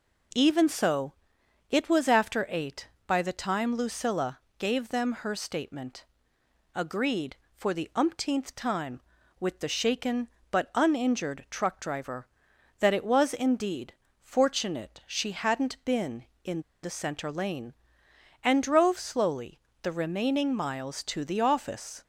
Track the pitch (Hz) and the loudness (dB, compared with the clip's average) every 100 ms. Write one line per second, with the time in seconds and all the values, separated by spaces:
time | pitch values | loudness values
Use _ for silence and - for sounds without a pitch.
0 | _ _ _ 240 294 311 320 - 190 143 | _ _ _ 4 4 6 2 4 2 2
1 | 139 _ _ _ _ _ _ 285 285 330 | -4 _ _ _ _ _ _ 0 4 2
2 | 269 226 214 233 - 170 143 - - _ | 6 4 4 -4 -2 -4 -4 -10 -18 _
3 | - 180 180 180 196 196 233 240 240 - | 0 0 0 -4 -2 0 0 -2 -4 -2
4 | 233 185 131 131 _ _ 196 254 233 247 | -2 0 -2 -6 _ _ -2 -2 -2 -2
5 | 240 233 214 208 - 170 135 143 127 - | -2 -2 -6 -6 -6 -6 -6 -10 -10 -14
6 | _ _ _ _ _ _ _ - 160 190 | _ _ _ _ _ _ _ -6 -4 -2
7 | 277 214 139 - _ _ 202 170 160 - | 0 -2 -4 -10 _ _ -4 -2 -4 0
8 | 320 - - 277 262 - 247 190 143 123 | 0 0 -2 -2 -4 -6 -4 -2 -4 -8
9 | _ _ _ _ 185 - 151 - 226 247 | _ _ _ _ -4 -4 -4 0 0 0
10 | 254 240 240 _ _ 190 - 226 320 285 | -2 -2 -4 _ _ 0 2 2 4 4
11 | 254 240 156 139 - - 196 - 165 139 | 2 0 -2 -6 -12 -2 -2 -2 -6 -6
12 | 135 127 - _ _ _ _ _ 202 196 | -6 -10 -10 _ _ _ _ _ 2 2
13 | 208 254 285 - 262 247 208 151 120 _ | 4 4 4 2 2 2 0 -4 -8 _
14 | _ _ _ 247 262 - 208 143 107 - | _ _ _ 2 4 2 -4 -4 -8 -18
15 | _ - 214 190 220 226 262 - - 247 | _ -6 -6 -2 -2 0 -2 -2 -2 0
16 | 160 117 - _ - 165 - _ 175 - | -2 -8 -14 _ -6 -6 -6 _ -10 -6
17 | 156 147 151 151 196 151 117 - _ _ | -6 -6 -6 -4 -4 -6 -10 -16 _ _
18 | _ _ _ _ 247 269 262 311 349 359 | _ _ _ _ 2 2 6 6 6 2
19 | - 254 196 135 120 _ _ _ 180 165 | -4 0 0 0 -8 _ _ _ -6 -2
20 | 160 185 247 277 285 240 147 135 135 - | -2 0 0 2 0 0 -2 -4 -6 -8
21 | - 165 147 196 240 285 - - - - | -6 -6 -4 0 2 2 -2 -10 -12 -16